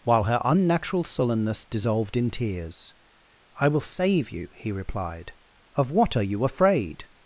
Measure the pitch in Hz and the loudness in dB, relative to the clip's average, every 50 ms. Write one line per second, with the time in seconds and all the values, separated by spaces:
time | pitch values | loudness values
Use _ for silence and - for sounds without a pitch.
0 | _ 120 117 113 101 110 120 120 - 123 151 190 185 170 170 170 - - - 180 | _ 4 2 4 4 2 0 0 2 2 2 2 4 2 0 0 -2 -2 -4 0
1 | 165 - - - 131 120 117 113 107 107 107 - - - - 110 98 117 107 110 | 2 2 2 2 2 0 0 0 0 0 0 0 0 0 -2 0 0 2 2 0
2 | 110 101 - 123 120 117 - - 123 107 95 87 82 82 85 - - - - _ | -2 -2 -2 -2 0 0 -2 -2 -4 -4 -4 -6 -8 -8 -8 -8 -10 -10 -12 _
3 | _ _ _ _ _ _ _ _ _ _ _ - 143 147 147 151 - - - - | _ _ _ _ _ _ _ _ _ _ _ 0 0 0 2 2 2 2 2 4
4 | 185 196 202 170 117 - - 85 82 - - - - 110 101 95 92 - - 104 | 2 2 2 2 0 -2 -6 -10 -10 -10 -14 -10 -8 -6 -6 -4 -6 -4 -4 -4
5 | 92 85 85 82 85 - - - _ _ _ _ _ _ _ - 139 123 151 208 | -6 -6 -8 -10 -14 -16 -20 -20 _ _ _ _ _ _ _ -2 -2 0 2 2
6 | 240 - - 120 101 98 101 101 123 131 - - 185 196 196 143 98 80 - - | 2 2 2 0 0 0 0 0 -2 -2 2 2 2 4 4 2 -2 -4 -8 -14
7 | - - - _ _ | -18 -20 -20 _ _